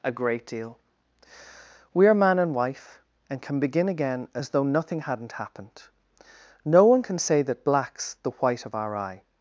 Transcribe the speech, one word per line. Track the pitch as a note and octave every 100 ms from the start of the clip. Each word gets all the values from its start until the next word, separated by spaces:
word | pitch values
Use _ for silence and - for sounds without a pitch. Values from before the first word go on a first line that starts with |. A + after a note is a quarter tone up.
"A | C3
great | A#2 A#2+ A#2 A#2
deal. | A#2 A2+ A#2 _ _ _ _ _ - - - - - _
We | F3 G3+
are |
man | G#3+ F#3+ F#3
and | E3+
wife, | B2+ B2+ C#3+ - - _ _ _
and | C3+
can | - C#3+
begin | C#3 D#3 F#3
again | E3 C#3 B2+ B2+
as | B2 C3+
though | C#3+
nothing | C#3 D3 D#3+ E3
hadn't | D3 A#2+ A#2
happened. | - G#2 - G2+ - - _ _ _ - - - _
No | D3+ E3+
one | G#3+ B3+
can | A#3+ F3+
say | - D3
that | C3 A#2+
black's | - C#3 B2 - - -
the | C3+
white | - B2+ A#2+
of | -
our | A2 G#2+
eye. | G#2 G2 F#2 _ _